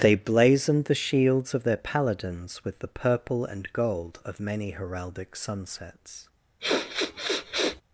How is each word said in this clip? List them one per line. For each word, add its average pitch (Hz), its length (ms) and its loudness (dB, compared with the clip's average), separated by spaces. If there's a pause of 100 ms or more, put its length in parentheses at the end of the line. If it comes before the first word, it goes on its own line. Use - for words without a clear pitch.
They 107 140 8
blazoned 135 680 4
the 147 100 2
shields 131 580 2
of 127 100 0
their 113 140 2
paladins 92 880 -4
with 98 140 -8
the - 80 -8
purple 123 580 0
and 98 260 -10
gold 90 540 -2
of 98 160 -10
many 104 320 -4
heraldic 90 640 -8
sunsets. - 960 -12 (1600)